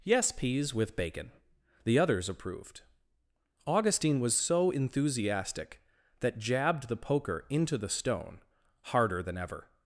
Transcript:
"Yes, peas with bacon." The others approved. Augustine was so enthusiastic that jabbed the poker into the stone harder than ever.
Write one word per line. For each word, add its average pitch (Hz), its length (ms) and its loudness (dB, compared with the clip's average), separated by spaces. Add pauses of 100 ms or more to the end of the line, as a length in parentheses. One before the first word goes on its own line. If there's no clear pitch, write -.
"Yes, 226 280 4
peas 135 420 -2
with 110 220 0
bacon." 82 360 -6 (520)
The 113 140 4
others 113 320 2
approved. - 540 -10 (800)
Augustine 160 540 2
was 120 160 2
so 175 360 2
enthusiastic 123 1080 -2 (380)
that 120 180 -2
jabbed 131 500 0
the 113 100 -2
poker 139 520 -2
into 156 280 0
the 101 120 -4
stone - 520 -4 (420)
harder 98 400 2
than 90 140 -6
ever. 85 340 -8 (140)